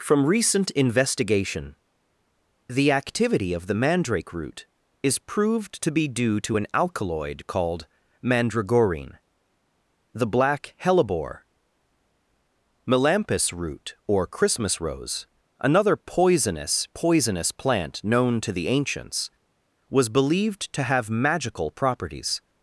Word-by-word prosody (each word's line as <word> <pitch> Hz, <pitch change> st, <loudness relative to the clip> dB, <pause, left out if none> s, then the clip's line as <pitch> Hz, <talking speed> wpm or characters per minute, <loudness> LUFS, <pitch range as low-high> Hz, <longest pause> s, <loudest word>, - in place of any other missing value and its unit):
From 145 Hz, -2 st, +4 dB
recent 200 Hz, +2 st, +4 dB
investigation 110 Hz, -, +1 dB, 0.9 s
the 140 Hz, +4 st, +3 dB
activity 140 Hz, -, 0 dB
of 85 Hz, +1 st, -7 dB
the 105 Hz, -, -1 dB
mandrake 155 Hz, -, 0 dB
root 80 Hz, -4 st, -10 dB, 0.4 s
is 135 Hz, -2 st, +3 dB
proved 215 Hz, 0 st, -2 dB
to 165 Hz, -, +1 dB
be 160 Hz, 0 st, +1 dB
due 120 Hz, -5 st, -1 dB
to 115 Hz, -, -1 dB
an 105 Hz, -1 st, -1 dB
alkaloid 80 Hz, -, -3 dB
called 85 Hz, -2 st, -3 dB, 0.4 s
mandragorine. 115 Hz, -, +1 dB, 1.0 s
The 125 Hz, -, -1 dB
black 135 Hz, +5 st, 0 dB
hellebore, 180 Hz, -3 st, 0 dB, 1.4 s
Melampus 150 Hz, -, +3 dB
root 85 Hz, -5 st, -9 dB
or 100 Hz, -4 st, +2 dB
Christmas 115 Hz, -, +1 dB
rose, -, -, -6 dB, 0.3 s
another 190 Hz, +11 st, +4 dB
poisonous 170 Hz, -, +2 dB
poisonous 140 Hz, -, +2 dB
plant -, -, -2 dB
known 120 Hz, +1 st, +2 dB
to 110 Hz, 0 st, -4 dB
the 90 Hz, -2 st, -4 dB
ancients, 135 Hz, +2 st, -1 dB, 0.6 s
was 130 Hz, -2 st, +3 dB
believed 165 Hz, -, 0 dB
to 145 Hz, -3 st, -1 dB
have 125 Hz, -4 st, 0 dB
magical 120 Hz, -, -1 dB
properties. 90 Hz, -, -2 dB
125 Hz, 110 wpm, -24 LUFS, 100-155 Hz, 1.4 s, From